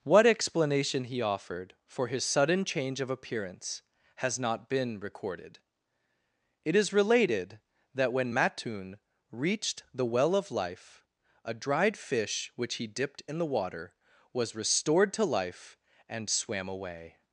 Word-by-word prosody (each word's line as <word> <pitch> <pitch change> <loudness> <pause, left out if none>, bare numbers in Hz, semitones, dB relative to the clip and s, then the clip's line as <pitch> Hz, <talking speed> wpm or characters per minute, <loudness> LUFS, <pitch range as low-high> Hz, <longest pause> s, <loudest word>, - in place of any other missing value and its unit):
What 200 +10 +9
explanation 145 - +3
he 125 0 -5
offered 95 -3 -4
for 130 -2 -4
his 130 -1 -2
sudden 175 +7 +4
change 135 -6 -2
of 130 -1 -3
appearance 110 -7 -6 0.3
has 130 -1 -1
not 115 -3 -2
been 125 -5 -2
recorded. 100 0 -9 1.1
It 155 - +1
is 210 -3 +5
related 200 - +4 0.3
that 130 -1 +2
when 130 -2 -1
Matun 115 - -1 0.4
reached 170 - -1
the 130 -1 -1
Well 125 +11 +3
of 200 0 -2
Life 90 +1 -6 0.4
a 115 - -4
dried 140 - +1
fish - - -2
which 120 -1 -3
he 120 - -5
dipped 125 +7 -5
in 150 +3 -6
the 170 - +1
water 125 - -3 0.4
was 120 -3 -2
restored 155 - +4
to 220 - +2
life 90 - -3 0.3
and 110 -2 -7
swam 95 -4 0
away. 85 -4 -10
130 Hz, 140 wpm, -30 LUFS, 110-160 Hz, 1.1 s, What